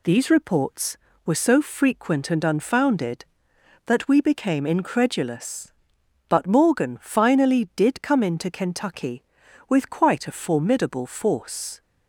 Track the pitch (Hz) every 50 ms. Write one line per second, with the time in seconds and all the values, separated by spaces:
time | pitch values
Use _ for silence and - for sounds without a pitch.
0 | _ 175 170 240 269 - 320 311 - - 196 151 131 - _ - - - - _
1 | _ _ _ _ _ - 160 - - - 240 294 294 - - - 285 269 226 _
2 | - - 170 139 135 - 170 156 165 160 156 151 - - - 247 277 277 226 170
3 | 131 120 123 _ - _ _ _ _ _ _ _ _ _ _ _ _ - 233 233
4 | - - 277 285 - 302 285 - - 202 160 143 143 143 165 185 180 - - 247
5 | 247 247 - 180 139 120 120 120 - - - - - _ _ _ _ _ _ _
6 | _ _ _ _ _ _ 170 165 - 180 202 269 320 339 285 - 156 123 120 -
7 | - - - 220 214 240 269 269 269 262 262 254 220 - _ - 190 254 - -
8 | - - 294 269 220 180 165 165 - 185 - - 196 180 175 - - 190 - -
9 | - 131 120 123 _ _ _ _ _ - - - - _ 254 269 - _ - -
10 | 330 294 190 - - - - - - - 165 147 151 202 262 262 175 143 - 131
11 | 127 - - - - 214 160 113 - - - - - - - - _ _ _ _
12 | _